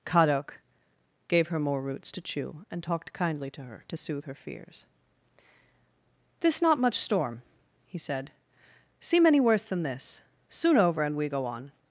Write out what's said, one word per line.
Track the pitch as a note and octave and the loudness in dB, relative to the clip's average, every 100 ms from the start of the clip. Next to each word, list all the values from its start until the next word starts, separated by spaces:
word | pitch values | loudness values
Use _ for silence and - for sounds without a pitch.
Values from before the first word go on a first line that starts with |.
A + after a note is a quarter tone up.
Kadok | - E3+ D#3 C#3 - - _ _ _ _ _ _ - | 2 4 4 2 -4 -20 _ _ _ _ _ _ 0
gave | E3+ D#3+ | 2 2
her | D#3+ | -2
more | D3 C#3 | 0 -2
roots | C3+ C3+ - | -4 -6 -6
to | - | -8
chew | - D3 C3 D3 - | -8 -6 -6 -10 -12
and | F3 | -10
talked | E3+ E3+ - | -6 -6 -6
kindly | - E3+ D3+ C3+ | -4 -4 -2 -8
to | - | -10
her | B2+ A2 - | -14 -16 -10
to | |
soothe | D#3+ - C#3+ | -8 -6 -6
her | C#3+ | -8
fears." | C3+ - B2+ - - - _ _ _ _ _ _ _ _ _ _ _ _ _ _ _ | -14 -12 -14 -14 -20 -20 _ _ _ _ _ _ _ _ _ _ _ _ _ _ _
This | E4+ - | 0 2
not | E4 C#4+ | 2 4
much | B3 | 2
storm," | - - G3 C3 A#2+ _ _ _ _ _ | 0 0 0 0 -6 _ _ _ _ _
he | F3 | -10
said." | - C3+ C3+ _ _ _ _ _ _ _ | -6 -6 -6 _ _ _ _ _ _ _
See | - E4+ | 0 4
many | E4 D4 | 6 6
worse | A#3+ G#3+ | 4 2
than | - F3+ | 0 -4
this. | D#3 B2+ - - _ _ _ | -4 -6 -8 -10 _ _ _
Soon | - E4 C#4+ | 0 4 6
over | F3 D#3+ | 4 2
and | D3 D3 | -2 -2
we | D3 | -2
go | C#3 | -2
on. | B2+ A#2+ C#3 _ _ | -4 -8 -12 _ _